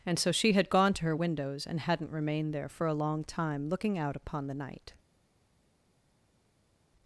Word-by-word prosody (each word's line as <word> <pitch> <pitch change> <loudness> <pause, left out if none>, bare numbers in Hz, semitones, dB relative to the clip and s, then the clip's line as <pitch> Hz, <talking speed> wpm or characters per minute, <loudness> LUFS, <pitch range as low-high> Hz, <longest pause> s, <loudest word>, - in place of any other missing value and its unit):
And 175 -2 0
so 180 - +4
she 210 +6 +5
had 195 -2 +4
gone 195 +1 +6
to 165 - -3
her 160 -1 +1
windows 150 -3 -2
and 170 - -4
hadn't 160 -1 -1
remained 155 0 -2
there 145 - -5
for 165 - -3
a 155 - +1
long 155 +1 -1
time 150 -3 -4
looking 200 +2 -1
out 145 -3 -2
upon 145 0 -7
the 140 - -6
night. 140 -1 -11
155 Hz, 180 wpm, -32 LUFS, 150-175 Hz, -, gone